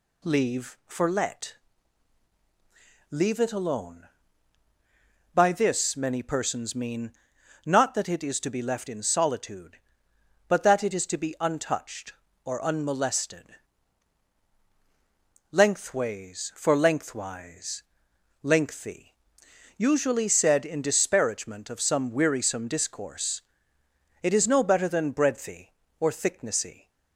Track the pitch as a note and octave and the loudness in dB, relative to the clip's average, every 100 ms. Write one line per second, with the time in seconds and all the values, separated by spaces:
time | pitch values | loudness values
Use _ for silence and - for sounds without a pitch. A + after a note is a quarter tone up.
0 | _ _ F3 D3 B2+ B2 B2 - _ - | _ _ 0 2 2 -2 -8 -20 _ -2
1 | E3+ F#3+ C3 - - - _ _ _ _ | 0 2 -2 -4 -16 -16 _ _ _ _
2 | _ _ _ _ _ _ _ _ - _ | _ _ _ _ _ _ _ _ -20 _
3 | _ D3 G3 A3 A3+ G#3 F3+ B2+ F2 E2+ | _ 0 0 2 -2 0 -2 -2 -6 -18
4 | F2 _ _ _ _ _ _ _ _ _ | -20 _ _ _ _ _ _ _ _ _
5 | _ _ _ - F3+ F3 G#3+ C3+ - C#3+ | _ _ _ 4 4 4 0 2 -2 -2
6 | C3+ B2+ - C#3 A#2 B2 A2+ B2 A#2+ A#2 | -4 -4 -2 -2 -2 -4 -6 -6 -6 -6
7 | A2+ _ _ _ _ - D3+ F#3+ C4 G#3+ | -10 _ _ _ _ -12 2 4 4 0
8 | F#3+ E3+ C#3+ C3 C#3 B2+ A#2+ B2 - G#2+ | -4 -4 -4 -4 -6 -6 -4 -6 -8 -6
9 | A2 E3+ D#3+ A#2+ - G2 E2 - _ _ | -2 2 0 0 -8 -14 -16 -20 _ _
10 | _ _ _ _ _ F3 G3+ G3+ G3+ F3+ | _ _ _ _ _ 4 6 4 2 -4
11 | - D#3+ D#3+ - E3 D#3 - G#2+ - - | -4 -4 -6 -2 -4 -2 -4 -4 -4 -16
12 | - - _ _ - B2+ D#3+ D#3 C#3+ C3+ | -16 -20 _ _ -8 -4 -2 -2 -2 -2
13 | C3 - - F2 - - _ _ _ _ | -2 -2 -6 -14 -20 -20 _ _ _ _
14 | _ _ _ _ _ _ _ _ _ _ | _ _ _ _ _ _ _ _ _ _
15 | _ _ _ _ _ D#3+ G#3 F#3+ - - | _ _ _ _ _ 4 4 4 -6 -4
16 | A#2+ G2+ F#2 F#2 - - - D3 E3 D#3 | -4 -6 -12 -12 -14 -4 0 4 4 2
17 | - A2+ F#2+ F#2 F2 F2 - - _ _ | -6 -10 -10 -12 -16 -14 -12 -12 _ _
18 | _ _ _ _ C3+ D#3+ C#3+ - A2 F2 | _ _ _ _ 2 2 2 -6 -14 -14
19 | _ _ _ _ _ - - - A#3 D4 | _ _ _ _ _ -20 -20 -2 2 2
20 | C4+ A#3 G#3+ - D#3+ C#3+ D#3 D#3 C#3 - | 2 0 2 4 6 4 2 -6 0 0
21 | - G3 C3 G#2 - G#2 G#2+ A#2 - D3 | 4 4 2 -2 -10 -12 -12 -4 0 0
22 | B2+ A2+ D#3 C3+ - A#2+ A#2 D#3 - - | 0 2 2 2 0 -2 -4 -4 -4 -6
23 | G2 - - - _ _ _ _ _ _ | -14 -8 -8 -8 _ _ _ _ _ _
24 | _ _ F3+ G#3 G#3 C#4 G3 F#3 F3+ E3+ | _ _ 2 2 4 4 4 2 2 0
25 | D3+ C3 C#3+ A#2+ - F2 - _ _ _ | 0 2 2 2 -14 -16 -20 _ _ _
26 | D#3+ - F3+ - A2+ - - - _ _ | -2 0 -4 -2 -4 -4 -4 -12 _ _
27 | _ | _